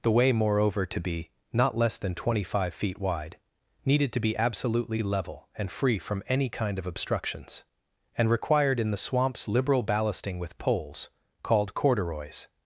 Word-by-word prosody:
The 115 - +4
way 125 +4 +6
moreover 105 -3 +2
to 95 - -3
be 85 -2 -5 0.2
not 125 0 +3
less 115 -1 +3
than 95 -3 -4
twenty 110 +1 0
five 95 -2 -2
feet 95 +2 -4
wide, 85 -5 -3 0.5
needed 140 -1 +3
to 125 - +1
be 110 -1 0
absolutely 115 0 +1
level 100 -3 -4
and 105 -2 -4
free 110 +5 +1
from 100 +4 -5
any 130 0 +1
kind 105 -3 -3
of 90 - -7
obstructions, 90 - -2 0.5
and 115 -1 +3
required 135 +2 +3
in 110 -2 0
the 100 - -1
swamps 130 +4 +3
liberal 130 +1 +2
ballasting 105 -3 0
with 90 -2 -8
poles, - - -1 0.3
called 105 -3 +2
corduroys. 85 - 0
110 Hz, 165 wpm, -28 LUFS, 95-120 Hz, 0.5 s, way